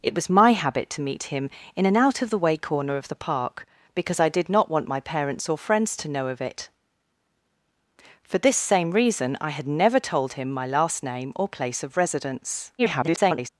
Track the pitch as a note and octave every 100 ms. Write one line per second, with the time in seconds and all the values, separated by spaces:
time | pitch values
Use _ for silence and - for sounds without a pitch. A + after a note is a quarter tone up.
0 | - E3+ - F#3 A#3 A3 C#3+ B2 - -
1 | C#3 - - C#3 C#3 - - - F#3+ G#3
2 | C4+ - A#3 G#3+ E3+ D#3 - D3 C#3 C#3
3 | - D3+ - C#3 B2 - - _ _ -
4 | F3 F3 D#3+ F3+ E3 G3+ - D#3 - C3+
5 | - D#3+ C#3+ C3+ - D#3 - G#3+ A3 -
6 | D#3 C#3 C3 B2+ C3 - - _ _ _
7 | _ _ _ _ _ _ _ _ _ _
8 | - - _ F#3 C#4 - - F#3+ E3+ F#3+
9 | A#3+ - B2+ C#3 D#3 C#3+ C#3 D3+ G#3 B3+
10 | - D#3 C3 - C3 C3+ B2+ C#3+ E3 -
11 | C3+ B2 C3 - G3 - B2+ B2 C#3+ F3+
12 | F3 C#3+ C#3 C3 - - - - A3+ C#3+
13 | B2 E3 F#3+ D#3+ B2